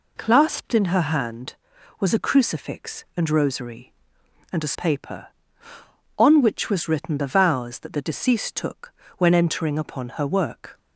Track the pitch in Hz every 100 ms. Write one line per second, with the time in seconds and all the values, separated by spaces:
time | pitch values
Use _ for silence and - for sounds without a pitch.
0 | _ - - 240 302 - _ 226 185 180
1 | 147 156 117 113 131 - _ _ - _
2 | 185 - - 277 - 156 - - - -
3 | - - 160 156 143 - 120 117 - _
4 | _ _ _ _ _ 170 151 - 175 143
5 | - 92 - _ _ _ - - - _
6 | _ - 247 311 240 - - 190 - 156
7 | - 143 139 190 185 135 120 - - 151
8 | - - - 233 - - - - - _
9 | - _ 175 175 170 - 156 147 151 139
10 | 123 - 143 190 135 - - - _